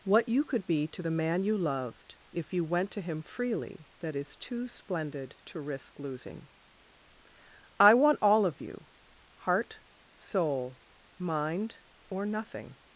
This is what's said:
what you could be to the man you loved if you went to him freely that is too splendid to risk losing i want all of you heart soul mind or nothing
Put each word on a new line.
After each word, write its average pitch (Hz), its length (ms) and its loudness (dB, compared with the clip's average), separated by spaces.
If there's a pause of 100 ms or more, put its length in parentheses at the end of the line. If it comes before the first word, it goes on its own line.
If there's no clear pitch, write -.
what 208 240 4
you 247 160 2
could 226 220 0
be 156 220 0
to - 160 -8
the 165 100 -2
man 160 320 2
you 214 140 2
loved 135 580 -4 (160)
if 170 220 -4
you 180 100 0
went 175 280 0
to 202 100 -6
him 160 200 -4
freely 202 640 -4 (140)
that 156 160 -6
is 143 220 -6
too 240 320 -6
splendid 147 680 -6 (120)
to - 120 -10
risk 143 400 -8
losing 135 480 -8 (1300)
i 208 140 12
want 285 260 4
all 208 240 6
of 160 160 -2
you - 240 -10 (540)
heart 196 400 -2 (360)
soul 135 640 -2 (400)
mind 170 600 -2 (340)
or 196 160 -4
nothing 208 500 -6 (200)